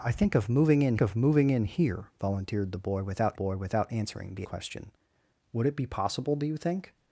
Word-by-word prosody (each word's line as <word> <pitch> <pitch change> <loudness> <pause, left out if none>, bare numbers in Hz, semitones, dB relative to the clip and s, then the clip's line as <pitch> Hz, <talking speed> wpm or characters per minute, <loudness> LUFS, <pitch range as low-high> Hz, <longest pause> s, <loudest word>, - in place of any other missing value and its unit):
"I 120 - +1
think 205 - +2
of 110 -1 +2
moving 145 +3 +6
in 130 -5 +3
of 110 0 +2
moving 140 +3 +5
in 125 -5 +3
here," 105 - -1
volunteered 100 0 -3
the - - -6
boy 95 0 -3
without 100 +3 -1
boy 95 -1 -3
without 105 +4 -2
answering 105 -4 -5
the - - -9
question. - - -9 0.6
"Would 115 +3 -1
it 145 0 +1
be 135 -4 -2
possible, 125 +6 -2
do 145 - -2
you 155 +1 -2
think?" 175 +4 -4
115 Hz, 210 wpm, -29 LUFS, 100-145 Hz, 0.6 s, moving